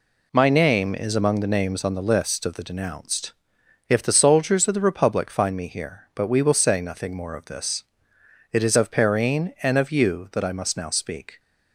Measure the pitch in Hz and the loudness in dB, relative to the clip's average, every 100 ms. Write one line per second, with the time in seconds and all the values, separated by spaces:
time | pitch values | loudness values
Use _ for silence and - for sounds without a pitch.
0 | _ _ _ 127 135 143 165 107 95 98 | _ _ _ 4 4 6 4 2 0 -4
1 | 107 107 104 104 101 104 95 95 98 92 | -4 0 0 0 0 0 0 -2 -4 -2
2 | 98 107 - - 90 - 87 90 92 76 | 0 0 0 -6 -6 -8 -10 -8 -8 -10
3 | - - - _ _ _ _ _ _ 120 | -8 -8 -8 _ _ _ _ _ _ 0
4 | - - 143 156 160 190 208 202 196 - | 4 4 6 6 2 0 0 0 -2 2
5 | 127 107 - - 98 95 87 95 76 - | 0 0 -4 -2 -2 -2 -8 -10 -10 -14
6 | _ - 104 127 143 147 - 95 87 85 | _ -6 0 2 2 2 2 0 -4 -8
7 | 92 92 85 78 - 67 - - _ _ | -8 -8 -10 -12 -12 -10 -8 -8 _ _
8 | _ _ _ _ _ 117 110 117 110 - | _ _ _ _ _ -2 2 2 2 0
9 | 107 107 120 147 175 - 135 135 135 151 | 2 2 0 -2 -4 -4 0 0 0 2
10 | 110 85 95 110 95 92 90 - 78 - | 0 0 -8 -6 -4 -4 -6 -6 -6 -6
11 | - 78 - - _ _ _ | -6 -12 -14 -20 _ _ _